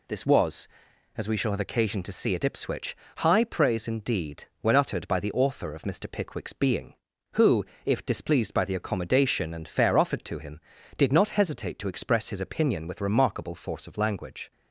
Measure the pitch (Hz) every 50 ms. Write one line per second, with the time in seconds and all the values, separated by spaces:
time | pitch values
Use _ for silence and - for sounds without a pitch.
0 | _ - 110 98 - 139 143 117 92 80 - - - - _ - _ _ _ _
1 | _ _ _ - 101 104 110 107 - 110 101 95 98 - - 120 113 101 - 101
2 | 87 - 92 - - 120 92 87 - 139 - - - - 78 - - - - _
3 | - - - - - 160 180 220 233 233 - - 151 131 113 113 - - 113 110
4 | 104 - 117 95 80 76 73 - - _ _ _ - 110 120 139 139 - - 90
5 | 80 - 95 90 90 104 - 120 131 135 - - 98 78 73 80 - 104 90 -
6 | - - - - 98 - - 85 - - - _ 139 135 113 76 65 60 - _
7 | _ _ _ _ _ _ - - 233 190 127 104 92 - - _ _ 139 131 -
8 | - - 117 - - - 156 131 110 - - 104 92 85 95 90 - - 107 92
9 | 87 87 127 135 139 127 - - 85 80 82 82 80 - - - 120 101 95 131
10 | 175 - - - _ - - 73 73 73 76 82 _ _ - - - - - -
11 | 143 107 123 160 208 - - - 202 165 143 - - 92 - - - 98 90 -
12 | - - 120 110 - - 107 90 92 - - - 160 143 101 80 80 85 87 -
13 | 101 98 104 123 135 110 - - - - 87 - - - 82 - - 87 - 104
14 | 104 110 104 90 - 67 - - - - _ _ _ _